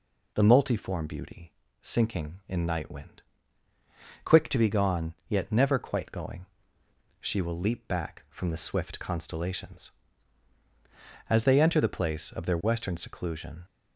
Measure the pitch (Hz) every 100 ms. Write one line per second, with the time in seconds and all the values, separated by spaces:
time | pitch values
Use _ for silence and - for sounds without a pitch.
0 | _ _ _ - 104 127 135 113 - 90
1 | 78 76 73 - 85 _ _ _ - -
2 | 113 90 76 92 - 90 85 82 - 73
3 | 78 - _ _ _ _ _ _ _ _
4 | - - - 160 - 117 110 104 98 87
5 | 82 - _ 101 - 107 135 139 - 98
6 | - 90 80 82 87 _ _ _ _ _
7 | _ _ - 101 85 85 98 120 _ 90
8 | 78 - _ - 90 80 - 95 82 -
9 | - 85 - 82 90 92 95 85 - _
10 | _ _ _ _ _ _ _ _ _ -
11 | - - - 113 120 135 160 160 127 -
12 | 82 78 - - 85 85 104 113 - 87
13 | - - 87 82 69 78 85 _ _